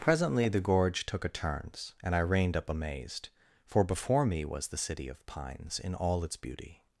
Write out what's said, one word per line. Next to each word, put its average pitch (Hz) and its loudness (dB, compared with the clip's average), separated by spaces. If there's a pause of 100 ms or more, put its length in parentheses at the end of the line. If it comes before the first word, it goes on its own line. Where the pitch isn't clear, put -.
Presently 135 4
the 101 2
gorge 92 4
took - -4
a 90 -2
turns - -6 (100)
and 90 0
I 85 4
reined 90 4
up 80 -2
amazed, 76 -6 (380)
for 104 4
before 123 2
me 85 2
was 73 -6
the - -8
City 73 -6
of 64 -12
Pines - -8
in 90 -4
all 87 0
its 80 -6
beauty. - -12 (200)